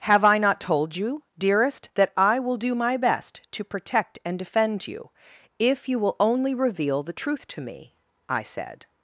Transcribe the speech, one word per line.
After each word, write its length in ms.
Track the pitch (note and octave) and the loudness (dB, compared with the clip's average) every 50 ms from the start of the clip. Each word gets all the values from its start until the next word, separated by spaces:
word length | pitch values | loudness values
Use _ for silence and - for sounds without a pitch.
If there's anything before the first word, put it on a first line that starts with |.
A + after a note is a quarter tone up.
| - | 4
"Have 180 | - G#3 G3+ G3+ | 4 4 6 6
I 140 | G#3 G#3 | 6 4
not 220 | G#3+ G#3+ G3+ - - | 4 4 2 0 0
told 380 | - - E3 C#3+ D3+ E3 D#3 | 0 0 0 0 0 -2 -4
you, 280 | F3 G3+ A#3 C#4 D4+ _ _ _ | -4 -4 -4 -4 -8 _ _ _
dearest, 520 | E3 F3+ G3 G3 G#3 A#3 C#4 C4+ - - - _ | -2 0 2 2 2 2 0 -2 -6 -10 -6 _
that 180 | - G3 - _ | 0 0 2 _
I 240 | F3+ F#3+ G3+ A#3 C4 | 2 4 4 4 2
will 160 | B3 B3 B3+ | 0 -2 -4
do 180 | A3 A3 B3 B3 | -2 -2 -2 -2
my 220 | A#3+ A#3 A#3+ C4 | 0 0 -2 0
best 460 | B3+ B3 A#3 D#3+ - - - - - _ _ | 0 2 0 0 0 -4 -10 -14 -14 _ _
to 120 | - - G3+ | -10 -10 -8
protect 540 | _ - F#3+ _ - - A#3 - _ _ - _ | _ -8 -8 _ 0 0 0 0 _ _ -10 _
and 160 | F3 F3+ F3+ | -6 -6 -6
defend 480 | F#3 - - A3 A3 A3 G#3+ F#3+ - | -8 -2 0 0 2 2 0 -4 -6
you 220 | - F#2 - - - _ _ _ - - - _ _ _ _ | -8 -10 -12 -14 -16 _ _ _ -20 -20 -20 _ _ _ _
if 300 | A3+ B3 C4+ - - - | 2 2 2 0 -2 -4
you 100 | B3+ A#3 | -2 0
will 160 | G#3 G3+ - _ | 0 0 2 _
only 340 | G3+ A3 A#3+ B3+ C4 C4+ C4+ | 2 2 2 2 0 -2 0
reveal 500 | A#3+ C4 B3 F#3+ E3 D3+ C#3+ C3+ C#3+ D3 | 0 0 0 0 0 0 0 0 0 -2
the 80 | E3 E3+ | -4 -8
truth 320 | - - D4 D4 - - | -6 -4 -4 -4 -6 -6
to 140 | - - - | -12 -12 -10
me," 340 | C3+ A#2+ F2 C2+ - - _ _ _ _ _ _ _ - | -10 -10 -12 -14 -18 -20 _ _ _ _ _ _ _ -4
I 120 | C3 A#2 | -4 -4
said. 440 | G#2+ - - - C#2 A#1+ A1 _ - _ _ _ | -4 -4 -6 -6 -8 -10 -12 _ -20 _ _ _